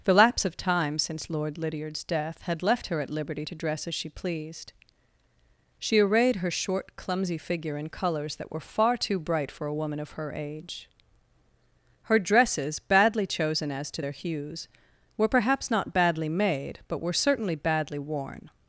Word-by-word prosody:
The 190 - +5
lapse 220 +2 +8
of 180 -2 -3
time 175 -5 +1
since 155 +1 -2
Lord 155 -1 -4
Lydiard's 155 -1 -5
death 160 -1 -3
had 170 -1 -4
left 230 +5 +2
her 165 -5 -2
at 135 - -7
liberty 150 0 -5
to 170 +3 -8
dress 155 +1 -3
as 165 - -3
she 160 - -3
pleased. 160 -1 -7 1.1
She 220 - +3
arrayed 225 +4 +5
her 180 -2 -2
short, 190 +3 -2
clumsy 185 -2 -2
figure 160 -2 -4
in 150 +2 -6
colors 155 -5 -3
that - - -11
were 160 - -5
far 225 +8 +2
too 200 -4 0
bright 160 -4 -2
for 150 - -8
a 150 - -3
woman 150 -1 -3
of 150 0 -8
her 155 -2 -7
age. 155 +3 -8 1.1
Her 220 -1 +4
dresses, 205 - +4
badly 205 +2 +5
chosen 155 -3 0
as 140 +1 -5
to 160 - -5
their 140 -2 -3
hues, 150 +1 -7 0.5
were 220 0 +3
perhaps 255 +2 +3
not 220 -4 0
badly 170 -3 +3
made, 165 -5 -1
but - - -4
were 175 +1 -2
certainly 225 - +2
badly 155 -1 -1
worn. 140 -1 -7
165 Hz, 175 wpm, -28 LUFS, 150-190 Hz, 1.1 s, lapse